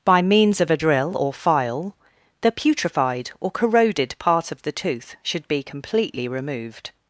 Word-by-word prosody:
"By 180 -2 +6
means 205 +1 +5
of 175 -2 +2
a 160 - +4
drill 155 +1 +1
or 140 - -1
file 150 +4 -1 0.5
the 230 - +4
putrefied 165 - 0
or 185 - -3
corroded 225 - +2
part 165 -1 +1
of - - -10
the 150 - -4
tooth 120 -3 -6
should 170 -4 -4
be 145 -2 -1
completely 140 - -3
removed. 130 -3 -8
160 Hz, 160 wpm, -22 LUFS, 135-195 Hz, 0.5 s, By